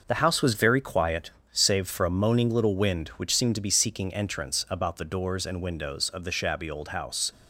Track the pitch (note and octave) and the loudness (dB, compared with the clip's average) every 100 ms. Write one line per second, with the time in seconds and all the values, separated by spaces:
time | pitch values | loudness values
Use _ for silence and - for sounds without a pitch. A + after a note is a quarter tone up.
0 | - A#2 E3 - C#3 G#2 A2+ C3 - - | -2 2 2 4 2 4 4 4 2 0
1 | E2 E2 - - _ - - G2 F#2 - | 0 -2 -6 -20 _ 0 4 4 0 0
2 | F2+ F#2 G#2+ A#2+ A#2+ A#2 A2 F#2+ G2+ F2 | 0 2 4 4 4 2 2 2 2 0
3 | D#2 - F#2 - B2 G#2+ G2+ - A2 - | -4 -8 -2 0 2 0 0 2 2 -2
4 | F#2+ G2+ G2+ - C#2 - - F2+ F2+ - | -4 -2 -4 -4 -4 -4 -4 -2 -2 -4
5 | E2 F#2+ F#2 F#2 F2+ F2+ F2+ E2 D2 C#2+ | -6 -2 -2 -2 -4 -4 -4 -4 -6 -4
6 | - E2+ F2 - F2+ D#2 D#2+ D2+ D2+ F2+ | -4 -4 -6 -2 -2 -2 -4 -6 -6 -6
7 | C2+ - - - | -6 -4 -4 -4